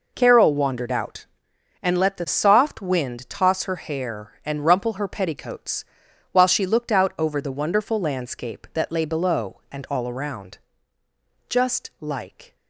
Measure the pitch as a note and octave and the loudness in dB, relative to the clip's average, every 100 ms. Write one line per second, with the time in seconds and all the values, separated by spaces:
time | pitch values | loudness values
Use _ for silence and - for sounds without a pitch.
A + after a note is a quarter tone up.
0 | _ - B3 A#3+ F3+ D3 C#3 B2 A#2+ B2 | _ 2 6 8 6 4 -2 -2 -2 -4
1 | G#2 - - _ _ _ _ _ F3+ F3+ | -4 -12 -20 _ _ _ _ _ -2 2
2 | F#3+ - E3+ - G#3 G#3+ C#4+ - F#3 F3+ | 0 -2 -6 2 6 6 4 -4 -2 0
3 | C3+ A#2+ - - F#3 F#3 - F3 - C#3 | 0 -6 -12 0 2 2 -4 -6 -4 -4
4 | B2+ G#2+ G#2+ _ D3+ D3+ D3+ F#3 A3+ G3 | -4 -6 -10 _ -6 -2 4 4 2 -4
5 | G3+ - F3+ C#3+ B2 G2+ - - - _ | -6 -2 -4 -4 -8 -10 -8 -10 -12 _
6 | _ _ _ F#3+ F#3 - F#3 A3+ - G3+ | _ _ _ 4 4 2 0 -2 2 2
7 | F#3+ - D#3+ D3 C#3 C3+ D3+ G#3 - A3 | 2 0 -2 -2 -6 -6 -2 -2 0 -2
8 | E3 C3 B2 - A#2+ - - D#3+ - E3 | -2 -4 -6 -8 -8 -10 -8 -4 -2 -2
9 | D#3 D#3+ F3+ D3 G#2 - _ C#3 C3 C#3 | -2 -2 0 0 -2 -10 _ -12 -4 -4
10 | B2 B2 D3 A2+ G2 - _ _ _ _ | -4 -4 -6 -8 -12 -20 _ _ _ _
11 | _ _ _ _ _ B3 B3+ - - _ | _ _ _ _ _ 0 0 -2 -8 _
12 | D3+ C3+ F#2+ _ - _ | -6 -6 -8 _ -20 _